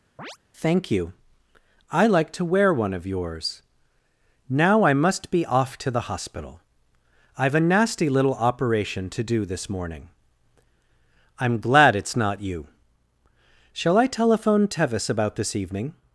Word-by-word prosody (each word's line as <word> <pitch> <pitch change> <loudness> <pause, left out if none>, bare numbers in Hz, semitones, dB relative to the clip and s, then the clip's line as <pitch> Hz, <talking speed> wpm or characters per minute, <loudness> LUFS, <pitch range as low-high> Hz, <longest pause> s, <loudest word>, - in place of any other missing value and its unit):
"Thank 165 +2 -1
you. 90 -6 -2 0.8
I 205 +8 +4
like 165 -6 +2
to 180 +3 -5
wear 190 +1 +3
one 105 - -2
of 90 0 -9
yours. 85 -4 -6 0.9
Now 190 +10 +4
I 140 - +6
must 185 +7 0
be 170 -2 0
off 130 +3 -1
to 135 - -4
the 120 -2 -4
hospital. - - -10 0.8
I've 135 +4 0
a - - +5
nasty 190 0 +2
little 135 0 +2
operation 115 -6 -2
to 120 - -5
do 110 -2 -2
this 95 +3 -8
morning. 85 -7 -9 1.3
I'm 120 -3 -1
glad 130 +2 +7
it's 100 - -5
not 100 -4 -2
you. 90 -6 -8 1.1
Shall 170 +6 +1
I 245 +3 +5
telephone 220 -3 +2
Tevis 150 - -2
about 105 -2 -2
this 110 -2 -4
evening?" 100 - -7
130 Hz, 140 wpm, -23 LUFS, -, 1.3 s, glad